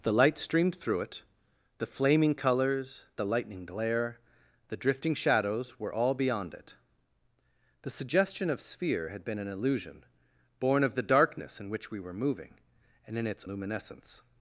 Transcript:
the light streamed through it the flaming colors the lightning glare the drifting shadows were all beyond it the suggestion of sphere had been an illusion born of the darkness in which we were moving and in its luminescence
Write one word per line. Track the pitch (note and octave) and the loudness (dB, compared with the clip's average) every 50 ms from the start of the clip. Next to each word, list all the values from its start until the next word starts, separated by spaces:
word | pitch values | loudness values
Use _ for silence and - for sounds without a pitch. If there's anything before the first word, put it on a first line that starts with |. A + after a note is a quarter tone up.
| - | 0
the | A2+ G#2 | 2 4
light | A2+ C3 D3+ D3+ - | 6 6 4 4 0
streamed | - - - E3 F3 F3+ E3+ | -6 0 2 2 2 2 0
through | - - A#2 G2+ F2 | -2 -2 -2 -2 -2
it | G2+ - - - _ _ _ _ _ _ _ _ _ _ _ | -2 -6 -10 -16 _ _ _ _ _ _ _ _ _ _ _
the | _ A#2 | _ -10
flaming | - - - C3+ C#3 D3+ D#3 D#3 D3+ D3 | -10 -4 0 4 4 6 6 6 4 2
colors | D3 - C3 B2+ B2+ C3 C3+ C3+ C3+ C3 B2+ - - - _ _ | 2 2 2 2 4 2 2 0 -2 -4 -10 -14 -20 -20 _ _
the | - G#2 | -4 -2
lightning | G2 A2+ B2 - G#2+ G#2 F#2 F2+ | 0 0 0 -2 -4 -10 -10 -10
glare | E2+ F2 G#2 A2+ A2+ A#2 A#2 A#2 A#2+ A#2 - _ _ _ _ _ _ _ _ _ _ | -8 -4 -2 0 0 0 0 -2 -2 -6 -12 _ _ _ _ _ _ _ _ _ _
the | A2 | -10
drifting | F#2+ - C3 C3+ C3 - E3 D3+ | 0 0 0 0 2 -2 -2 -2
shadows | - - D3+ B2+ A2+ G2+ G2+ G#2+ A#2 B2+ - - _ | 2 4 4 4 4 4 2 -2 -2 -4 -8 -10 _
were | G#2+ G2 - | -8 -4 0
all | A2 A#2+ B2+ C3+ | 2 2 2 2
beyond | B2 C3+ B2+ A#2+ G#2 F#2+ E2+ - | 2 2 2 2 0 -2 -6 -8
it | - - - - _ _ _ _ _ _ _ _ _ _ _ _ _ _ _ _ _ _ _ _ _ - | -12 -14 -16 -16 _ _ _ _ _ _ _ _ _ _ _ _ _ _ _ _ _ _ _ _ _ -10
the | C#3 | -8
suggestion | - - C3+ A#2+ D3+ F#3 G3 F#3+ - - F#3+ E3+ | -8 -8 -6 2 4 4 4 2 0 -2 -2 -2
of | C#3 - | -2 -2
sphere | - - - - F#3 E3 A#2+ F2 D#2+ D#2+ | -4 -12 -8 -4 -2 0 0 0 -2 -6
had | G2 G2 F2 | -8 -8 -6
been | A#2+ G#2+ | -6 -4
an | G#2 G2+ | -4 -4
illusion | G2+ G2 F#2+ A2 C3+ C#3 A2+ - D#2+ C#2+ D2+ - _ _ _ _ _ _ _ _ _ _ _ | -6 -6 -2 0 0 0 0 -4 -8 -16 -18 -20 _ _ _ _ _ _ _ _ _ _ _
born | B2+ C3 C3+ C#3 C#3 | 2 2 4 4 4
of | B2 G#2 | 2 0
the | B2 A2 | -2 2
darkness | G#2+ C3+ C#3 D#3+ D#3+ - - D#2 C#2+ - - | 6 6 6 6 4 2 -12 -12 -12 -12 -12
in | G2+ G2 | -8 -8
which | G#2+ G#2+ - - | -6 -8 -8 -8
we | A2 G2+ | -10 -8
were | F2+ F2+ F2 | -8 -8 -6
moving | G2 B2+ C#3+ B2 F2 D#2 - - - _ _ _ _ _ _ _ _ _ | -2 -2 -2 -2 -4 -8 -16 -18 -20 _ _ _ _ _ _ _ _ _
and | - A2 | -8 -6
in | A#2 A2+ | -4 -4
its | A2 G#2 - - F#2 | -4 -6 -6 -8 -8
luminescence | G2 G2 F#2+ G2 G#2+ G2+ - - - - - - - - _ _ _ _ | -8 -6 -6 -6 -6 -6 -8 -10 -16 -16 -16 -18 -18 -18 _ _ _ _